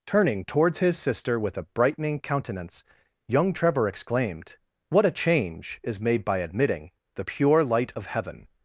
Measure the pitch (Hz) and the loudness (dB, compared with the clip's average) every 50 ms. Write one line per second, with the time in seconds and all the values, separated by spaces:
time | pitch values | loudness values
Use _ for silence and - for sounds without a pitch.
0 | _ - - 208 202 147 107 98 90 - - 143 160 175 165 - 185 180 175 - | _ 2 2 4 4 4 0 -2 -6 -2 2 2 2 2 2 2 0 0 0 0
1 | - 139 113 - - - 120 117 107 98 - 98 85 _ _ 113 120 120 - - | -2 -2 -2 -2 -2 -2 -2 0 -2 -2 -4 -6 -10 _ _ 2 2 2 2 0
2 | 151 151 151 139 - - 147 139 131 - 104 92 87 85 - - _ _ _ _ | -4 -4 -4 -4 -4 -2 -2 -2 -2 -6 -8 -8 -8 -10 -14 -20 _ _ _ _
3 | _ _ _ _ _ - 113 139 175 196 170 - 170 170 147 139 110 101 - - | _ _ _ _ _ 0 2 2 2 2 0 2 0 2 2 2 0 0 -2 -4
4 | - - 117 127 127 104 85 80 - - - _ _ _ _ _ _ _ 151 196 | -6 -2 0 0 0 -2 -4 -8 -14 -16 -20 _ _ _ _ _ _ _ 2 4
5 | 214 180 - - - 165 170 147 101 87 82 85 90 - - - - 127 110 95 | 4 4 0 0 0 2 2 2 2 -2 -6 -10 -12 -14 -14 -8 -6 -8 -6 -2
6 | 110 117 120 113 98 107 98 92 87 82 87 110 139 123 95 78 78 87 _ _ | 0 2 2 2 0 0 -2 -2 -2 -4 0 0 0 0 0 -4 -6 -16 _ _
7 | _ _ _ - - - - - 139 143 151 160 160 123 113 117 127 107 - 117 | _ _ _ -10 -10 -8 -2 2 4 4 6 4 4 2 0 0 0 -2 -6 -12
8 | 98 - - 120 98 90 71 57 - _ _ _ | -10 -4 -4 -4 -4 -4 -12 -14 -20 _ _ _